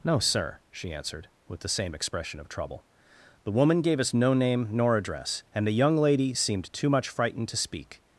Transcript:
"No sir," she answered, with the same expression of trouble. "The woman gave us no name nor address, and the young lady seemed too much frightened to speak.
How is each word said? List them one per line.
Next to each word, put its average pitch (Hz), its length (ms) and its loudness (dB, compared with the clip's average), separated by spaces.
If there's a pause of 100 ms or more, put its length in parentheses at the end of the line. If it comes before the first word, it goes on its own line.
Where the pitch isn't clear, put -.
"No 156 160 2
sir," - 420 -2 (100)
she 87 220 -8
answered, 76 340 -10 (200)
with 90 120 -10
the - 80 -8
same 90 260 -4
expression 80 460 -6
of 71 100 -16
trouble. 71 360 -8 (580)
"The 107 80 -4
woman 151 300 4
gave 160 180 2
us 127 140 0
no 123 200 4
name 123 380 2
nor 117 260 2
address, 82 460 -4 (100)
and 104 140 0
the 107 40 2
young 139 260 4
lady 143 360 2
seemed 104 400 -2
too - 160 0
much 135 200 2
frightened 117 420 -2
to - 60 -8
speak. - 460 -8 (160)